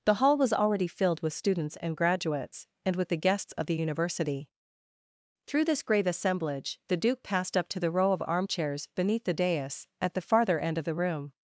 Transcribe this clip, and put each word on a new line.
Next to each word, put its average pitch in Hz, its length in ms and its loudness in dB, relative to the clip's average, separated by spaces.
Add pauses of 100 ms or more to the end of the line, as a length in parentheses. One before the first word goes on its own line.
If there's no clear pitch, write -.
The 208 100 6
hall 269 200 6
was 277 160 2
already 208 360 2
filled 175 340 0
with 156 120 -2
students 170 440 -2
and 165 180 -4
graduates, 170 680 -2 (200)
and 185 100 0
with 180 140 -2
the 170 80 0
guests 185 360 0
of 160 140 -4
the 170 80 0
University. 156 760 -2 (960)
Through 302 180 2
this 311 180 0
grave 208 240 2
assemblage 165 800 -2
the 180 100 2
Duke 233 260 0
passed 185 320 -2
up 175 140 2
to 185 100 -6
the 170 120 0
row 185 200 2
of 175 120 0
armchairs 160 720 -2
beneath 208 300 0
the 180 80 0
dais 156 540 -2 (120)
at 185 140 -2
the 185 80 -2
farther 220 380 2
end 160 180 -2
of 151 80 -6
the 160 100 -2
room. 160 380 -4 (220)